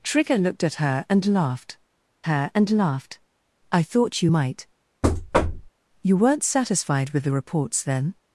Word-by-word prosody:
Trigger 295 -2 +2
looked 180 -2 -1
at 160 -5 0
her 135 -3 -1
and 200 +1 +3
laughed 140 -10 -2 0.5
her 145 -3 -1
and 210 +1 +3
laughed. 150 -10 -2 0.5
"I 180 - +4
thought 235 +8 0
you 170 - +3
might. 150 -5 0 1.4
You 190 0 +4
weren't 265 +9 +3
satisfied 165 - +1
with 145 -3 -2
the 140 - -1
reports 140 +1 -1
then?" 140 +7 -3
170 Hz, 145 wpm, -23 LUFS, 140-205 Hz, 1.4 s, I